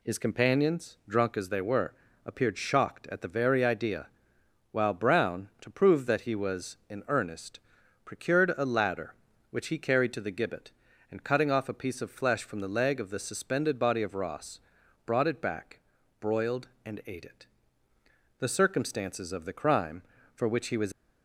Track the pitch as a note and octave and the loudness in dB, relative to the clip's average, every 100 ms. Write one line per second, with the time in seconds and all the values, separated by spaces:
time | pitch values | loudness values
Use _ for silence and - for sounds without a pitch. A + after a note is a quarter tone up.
0 | - A2 A#2 A2 B2+ C3 D3+ E3+ - - | -4 -2 -2 2 4 4 2 0 -8 -20
1 | - A2+ A#2 G#2+ F#2 G2 F#2+ B2+ E2+ _ | 0 2 2 0 -4 -4 2 0 0 _
2 | _ _ - - A#2+ G2 - C#3 A#2+ - | _ _ -14 0 0 0 2 2 2 -2
3 | - - F#2+ A2 B2 C3 B2 G#2+ A2 F2 | -12 -10 -6 0 2 4 2 0 -2 -4
4 | - _ _ _ _ _ _ A2 G#2+ F2+ | -8 _ _ _ _ _ _ 0 0 2
5 | A#2 E3+ G#2 F2+ G2 _ - - G3 D#3 | 4 4 2 -2 -10 _ -20 4 6 6
6 | B2 G#2+ - G#2+ G2 F#2 - - _ G2+ | 4 0 0 -2 -2 -4 -8 -16 _ -12
7 | - C#3 F2+ D#2+ - - _ _ _ _ | -2 0 0 -8 -16 -20 _ _ _ _
8 | - - - F3 F3+ D3 C#3 A#2 G2+ E2 | -18 -8 2 4 4 2 0 2 2 -2
9 | D2+ - _ _ _ B2 - D#3+ - C3 | -10 -16 _ _ _ -8 -4 -4 2 2
10 | B2 A#2+ G2+ F#2 G#2+ - - _ _ _ | 2 -2 -8 -4 -4 -4 -14 _ _ _
11 | _ F#2+ - C#3+ D3+ C3+ B2 G#2+ C3 A#2+ | _ -14 0 2 4 2 0 -6 -6 -6
12 | A2 - C3 A2 - G#2+ F#2+ G#2+ C3 C3+ | -8 -2 0 0 -2 -6 -2 0 0 0
13 | G2 G2+ - G#2+ - C3+ D#3 B2+ A#2+ A2+ | -4 -6 -6 -10 -4 0 0 2 2 2
14 | G2+ G2 F2+ D2+ - - _ _ _ _ | -2 -2 -4 -6 -12 -18 _ _ _ _
15 | - A#2 D3+ C3 G2 D#2+ - - _ _ | -2 2 2 0 -4 -6 -12 -20 _ _
16 | _ _ G#2+ A2 A2+ B2 B2 _ - G#2 | _ _ 0 0 0 -4 -8 _ -12 -12
17 | - F2 - _ - _ _ _ _ _ | -10 -14 -14 _ -20 _ _ _ _ _
18 | _ _ _ _ B2+ - F#3+ D3+ A#2 A2+ | _ _ _ _ -2 4 4 4 -2 -4
19 | F#2+ - F2 F#2 D#2+ - D3+ C3 D#2+ E2+ | -6 -6 -8 -8 -8 -2 2 2 0 -10
20 | - _ _ - A#2 A#2 - A#2 G#2 - | -16 _ _ -4 0 0 -2 -2 -2 -6
21 | _ _ | _ _